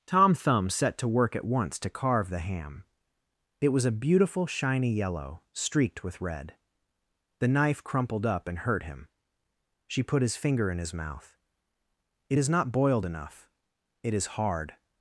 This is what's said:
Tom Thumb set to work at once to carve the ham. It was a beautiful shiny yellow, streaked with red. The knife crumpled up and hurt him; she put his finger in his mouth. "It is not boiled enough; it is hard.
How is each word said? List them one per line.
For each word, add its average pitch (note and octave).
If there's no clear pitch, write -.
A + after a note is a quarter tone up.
Tom F#3+
Thumb A2
set -
to B2+
work A2+
at -
once A2
to -
carve A#2+
the F2+
ham. E2
It C#3+
was C3
a B2+
beautiful F3
shiny C3
yellow, F2
streaked -
with F2+
red. E2
The B2
knife C#3+
crumpled A#2
up G#2
and F2
hurt G#2+
him; C#2+
she -
put C#3+
his A#2+
finger A#2+
in F2
his E2
mouth. D#2
"It C3+
is C#3
not D#3+
boiled B2+
enough; D#2+
it A#2
is G2+
hard. F2